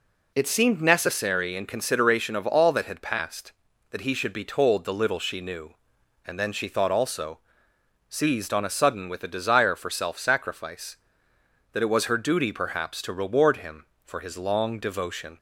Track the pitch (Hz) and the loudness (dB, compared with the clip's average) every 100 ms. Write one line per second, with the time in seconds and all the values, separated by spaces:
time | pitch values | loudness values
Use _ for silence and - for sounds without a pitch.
0 | _ _ _ - 135 - 240 180 160 170 | _ _ _ -2 0 4 4 4 6 6
1 | - - 101 92 90 92 101 117 - 123 | 4 0 0 0 0 -4 -6 -6 0 4
2 | 117 113 - 107 101 147 165 127 98 95 | 4 4 0 -4 2 6 6 4 -4 -10
3 | - 98 82 - - _ _ _ _ 113 | -4 -4 -4 -10 -16 _ _ _ _ -6
4 | 120 127 117 101 101 - 135 101 90 98 | -4 -2 -4 -6 -6 4 4 4 0 0
5 | 110 87 - 92 90 87 78 _ _ _ | 0 0 -4 -6 -8 -8 -12 _ _ _
6 | _ _ - 87 104 101 101 - 95 98 | _ _ -14 -4 -4 -4 -4 0 2 2
7 | 127 - 78 80 _ _ _ _ _ _ | 0 -4 -8 -10 _ _ _ _ _ _
8 | _ - 151 120 95 104 98 - 143 107 | _ -2 0 0 0 -2 -2 2 2 2
9 | 92 90 92 92 92 123 110 87 90 - | -8 -8 -8 -4 2 4 4 0 -6 -4
10 | 87 - - 135 - - 80 87 - - | -4 -2 0 0 -2 -10 -12 -12 -14 -16
11 | _ _ _ _ _ _ _ - 110 110 | _ _ _ _ _ _ _ -2 2 2
12 | - 117 113 175 117 98 92 85 80 - | 2 0 2 0 0 -2 -4 -4 -6 -6
13 | - 92 95 123 151 120 87 78 _ _ | -8 -4 0 4 4 4 -8 -16 _ _
14 | - 87 - 90 95 104 113 113 107 95 | -12 -10 -10 -6 0 0 0 -2 -6 -4
15 | 87 - 80 82 | -6 -8 -12 -16